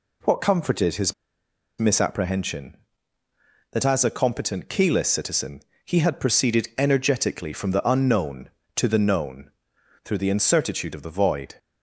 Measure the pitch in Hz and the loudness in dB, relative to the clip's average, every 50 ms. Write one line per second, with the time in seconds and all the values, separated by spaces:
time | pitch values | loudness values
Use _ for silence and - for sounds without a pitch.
0 | _ _ _ _ - - 175 - - - 196 175 151 - 120 - 98 87 - - | _ _ _ _ 0 0 0 2 4 2 2 2 2 -2 0 2 0 0 0 0
1 | 101 - - _ _ _ _ _ _ _ _ _ _ _ _ - 110 110 101 - | -2 -4 -4 _ _ _ _ _ _ _ _ _ _ _ _ 0 0 2 2 2
2 | 104 - - - 95 87 98 95 90 - - 73 69 65 - _ _ _ _ _ | 0 0 0 -4 -2 -2 -2 -4 -4 -6 -8 -10 -12 -14 -20 _ _ _ _ _
3 | _ _ _ _ _ _ _ _ _ _ _ _ _ _ - 113 - 135 135 127 | _ _ _ _ _ _ _ _ _ _ _ _ _ _ -4 0 2 2 2 2
4 | 123 113 - - 135 123 117 - 107 - 104 92 - _ - - 190 180 123 87 | 0 0 0 2 0 0 0 -2 -6 -4 -6 -6 -8 _ 0 2 2 4 4 2
5 | 73 - - - - - 82 - - 69 71 71 _ _ _ _ _ - - 175 | 2 0 -2 -4 -4 -4 -6 -6 -6 -6 -10 -14 _ _ _ _ _ 0 0 2
6 | 151 170 - - - 123 - - - 120 110 117 113 - _ - 139 143 139 131 | 2 2 0 0 -2 0 0 2 0 2 2 2 0 0 _ -2 2 2 2 2
7 | - 147 131 123 - 101 - - 87 78 - - - 95 92 90 - 120 127 135 | 2 0 0 0 0 -4 -4 -4 -8 -8 -8 -4 -4 0 0 0 2 2 0 2
8 | 135 127 117 98 82 71 69 65 65 - _ _ _ _ _ - - 110 110 107 | 4 2 2 2 2 -2 -6 -12 -16 -18 _ _ _ _ _ -2 0 2 2 2
9 | 104 101 98 85 76 67 65 67 69 - _ _ _ _ _ _ _ _ _ _ | 4 2 2 0 -2 -6 -10 -16 -18 -20 _ _ _ _ _ _ _ _ _ _
10 | _ - 107 92 98 95 98 104 - - 175 160 147 - 95 - - 82 76 73 | _ -4 -4 -2 0 0 0 0 2 2 2 2 0 -2 -6 -6 -6 -8 -8 -8
11 | 69 82 80 95 101 92 76 71 69 - - _ _ _ _ _ | -10 -8 -2 0 0 2 0 -2 -8 -12 -16 _ _ _ _ _